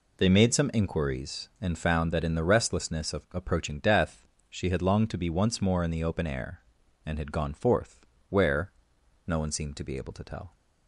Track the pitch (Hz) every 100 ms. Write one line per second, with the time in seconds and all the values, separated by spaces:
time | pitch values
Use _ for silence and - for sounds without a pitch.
0 | _ _ 95 95 120 - 143 117 98 82
1 | 71 65 67 - - _ 92 82 87 82
2 | 82 82 82 82 82 110 - 87 - 80
3 | 78 80 _ 90 - 82 - 73 104 101
4 | 78 - _ _ _ - 90 90 90 104
5 | 110 90 87 82 110 - 95 90 85 82
6 | 82 - 80 65 52 - _ _ _ _
7 | - 78 73 78 73 67 123 107 - -
8 | _ _ _ 98 85 71 98 _ _ _
9 | _ _ - 82 78 - 76 71 71 67
10 | - - - 73 - _ _ _